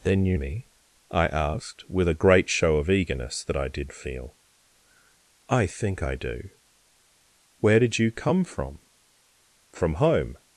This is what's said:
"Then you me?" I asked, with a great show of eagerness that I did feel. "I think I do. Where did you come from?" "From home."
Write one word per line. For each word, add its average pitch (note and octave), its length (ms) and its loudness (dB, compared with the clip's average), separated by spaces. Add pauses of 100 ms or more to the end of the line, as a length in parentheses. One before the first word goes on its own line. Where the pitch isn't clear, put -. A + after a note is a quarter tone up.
"Then F#2+ 220 2
you F#2 120 2
me?" D2+ 300 -6 (440)
I E2 180 2
asked, D2+ 600 -4
with F#2 200 2
a E2 60 2
great F#2 340 6
show D#2+ 300 2
of D2+ 120 -2
eagerness D2 540 -2
that - 120 -4
I C#2 120 -2
did C#2 240 -8
feel. B1+ 440 -12 (1120)
"I B2 180 2
think G2 360 -4
I C2+ 120 -4
do. B1 340 -8 (1080)
Where G#2+ 200 6
did A#2+ 200 2
you A2+ 120 2
come F#3 320 0
from?" C#2+ 360 -8 (920)
"From D#2+ 240 -2
home." G2 420 0 (200)